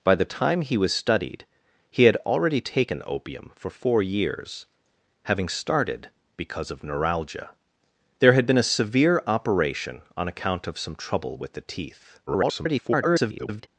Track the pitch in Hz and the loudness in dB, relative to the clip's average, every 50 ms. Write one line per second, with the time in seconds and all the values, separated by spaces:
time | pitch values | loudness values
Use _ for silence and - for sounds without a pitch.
0 | _ 95 95 85 92 - - - 127 147 170 175 156 131 131 104 95 90 - - | _ 4 4 4 4 -2 0 0 0 0 2 0 0 0 0 2 2 0 0 -2
1 | - - 110 101 - - - - - _ _ _ _ _ _ _ _ _ - - | 0 2 2 2 0 -4 -10 -16 -18 _ _ _ _ _ _ _ _ _ 4 6
2 | 123 113 101 - - - 123 156 170 165 156 123 - - - 131 127 - - 71 | 8 8 8 6 -2 -2 0 0 0 0 0 -2 -4 -2 0 0 0 0 -2 -6
3 | - - - - _ - - - - - - _ - 92 - - - 127 120 110 | -4 -6 -6 -6 _ -8 -12 -12 -14 -16 -20 _ -10 -10 -10 -2 0 2 2 4
4 | 98 95 98 104 95 76 - - - - - - - _ _ _ _ _ _ _ | 2 2 0 0 0 0 -2 -4 -8 -12 -14 -14 -16 _ _ _ _ _ _ _
5 | _ _ _ _ _ - 104 98 92 87 - - - - 156 151 123 - 60 60 | _ _ _ _ _ -2 0 0 0 -4 -4 -6 -2 0 0 2 0 0 -4 -8
6 | - - _ _ _ _ _ - 82 _ - 82 78 - 76 65 - 76 73 71 | -10 -20 _ _ _ _ _ -12 -10 _ -6 -8 -6 -6 -8 -10 -8 -6 -4 0
7 | 78 82 85 85 78 - - - - - - _ _ _ _ _ _ _ _ _ | 0 0 0 -2 -4 -6 -10 -12 -12 -14 -18 _ _ _ _ _ _ _ _ _
8 | _ _ _ _ - 127 127 131 123 120 131 127 117 - - - 117 104 113 131 | _ _ _ _ 4 4 4 4 2 4 2 2 2 2 0 -2 -2 0 2 2
9 | 147 170 175 165 - - 110 113 - 120 101 90 78 71 65 - - 69 64 - | 4 4 2 0 0 -2 -2 0 0 0 2 2 2 0 -2 -6 -8 -10 -12 -12
10 | - _ _ 87 87 87 - - - 98 92 90 - 87 80 - - 87 78 - | -18 _ _ -4 -4 -4 -4 -4 -2 -2 -2 -2 -4 -8 -8 -8 -10 -10 -10 -12
11 | - - - 85 - 62 65 64 - - - - - - - 98 82 65 - - | -6 -4 -4 -4 -2 -4 -8 -8 -10 -10 -10 -12 -12 -10 -8 -8 -8 -8 -10 -18
12 | _ - - - _ - 143 196 - 139 - - 147 160 151 123 _ - 175 143 | _ -20 -20 -16 _ -2 2 2 2 2 0 -2 -2 -2 -2 -2 _ 0 0 2
13 | - 165 175 170 127 107 - - - - 107 107 - _ _ | 4 2 4 4 2 0 -2 -8 -8 -8 -8 -10 -12 _ _